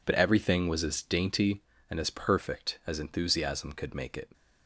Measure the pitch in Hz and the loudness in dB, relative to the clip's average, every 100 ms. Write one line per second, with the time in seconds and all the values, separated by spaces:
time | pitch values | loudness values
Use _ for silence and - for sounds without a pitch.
0 | - - 92 107 - 90 90 80 80 - | 2 4 6 4 4 2 2 0 -2 -4
1 | - 87 95 - 101 101 _ _ _ 82 | -2 0 0 2 2 0 _ _ _ -4
2 | 78 - - 95 - - - - - 78 | -4 -4 0 2 0 -6 -8 -8 -8 -6
3 | 76 - 87 85 71 71 73 - 73 71 | -4 -4 0 0 0 -4 -8 -10 -8 -6
4 | 64 - - - _ _ | -8 -10 -12 -20 _ _